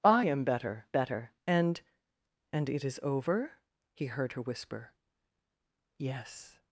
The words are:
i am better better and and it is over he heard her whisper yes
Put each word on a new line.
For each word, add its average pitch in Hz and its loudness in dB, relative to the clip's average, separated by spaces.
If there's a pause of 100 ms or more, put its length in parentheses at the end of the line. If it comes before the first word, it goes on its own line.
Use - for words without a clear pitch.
i 226 8
am 139 2
better 117 -2
better 123 0 (140)
and 170 2 (680)
and 151 0
it 143 -2
is 131 -4
over 165 0 (420)
he 147 -4
heard 123 -4
her 131 -6
whisper 117 -8 (1040)
yes - -8 (120)